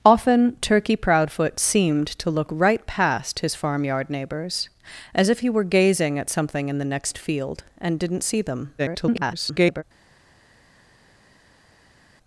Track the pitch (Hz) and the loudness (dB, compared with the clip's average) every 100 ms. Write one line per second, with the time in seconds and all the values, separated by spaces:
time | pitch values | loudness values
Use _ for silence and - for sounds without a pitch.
0 | 214 226 - 240 240 - - 214 208 220 | 8 6 6 4 4 0 2 2 2 0
1 | - 160 156 - 156 - - 214 175 147 | 2 2 2 0 -2 0 0 2 2 0
2 | 151 - 175 156 151 156 190 220 - - | -2 -4 -4 -2 -4 2 2 2 -4 0
3 | 175 123 - - 160 - 156 143 143 135 | 0 0 -4 -6 -6 -4 -4 -2 -2 -4
4 | 139 139 135 151 175 - - _ - - | -4 -8 -8 -8 -6 -6 -8 _ -20 -20
5 | - - 190 233 247 220 185 190 190 185 | -6 0 2 2 0 0 2 4 4 2
6 | 156 143 - - 151 147 143 143 139 139 | 0 -2 -4 -4 -4 -4 -4 -4 -4 -4
7 | - - - 147 135 147 - _ 175 160 | -6 -8 -6 -4 -4 -10 -16 _ -4 -2
8 | 175 185 - 220 190 127 139 - 143 170 | -2 -4 -2 -2 -2 -6 -8 -6 -4 0
9 | 160 120 135 165 - 156 175 160 - _ | 0 0 -2 -4 -6 2 2 0 -14 _
10 | _ _ _ _ _ _ _ _ _ _ | _ _ _ _ _ _ _ _ _ _
11 | _ _ _ _ _ _ _ _ _ _ | _ _ _ _ _ _ _ _ _ _
12 | _ _ | _ _